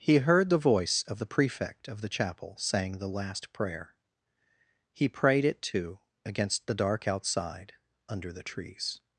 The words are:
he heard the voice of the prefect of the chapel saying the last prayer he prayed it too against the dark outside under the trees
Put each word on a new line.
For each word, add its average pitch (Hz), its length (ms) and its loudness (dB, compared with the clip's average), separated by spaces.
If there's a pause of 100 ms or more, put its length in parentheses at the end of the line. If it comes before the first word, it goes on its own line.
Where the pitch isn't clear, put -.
he 151 140 8
heard 175 320 6
the 180 80 6
voice 117 460 4
of 104 160 -8
the 110 80 -4
prefect - 600 -2
of 104 140 -10
the 107 80 -6
chapel 90 500 -6
saying 95 420 -2
the 98 60 -6
last 95 460 -8
prayer 82 440 -6 (1000)
he 143 160 2
prayed 139 340 4
it 147 160 0
too 87 400 -4 (240)
against 101 440 -2
the 113 60 -2
dark 104 320 0
outside 95 680 -4 (340)
under 90 240 -6
the 87 100 -12
trees - 600 -10 (160)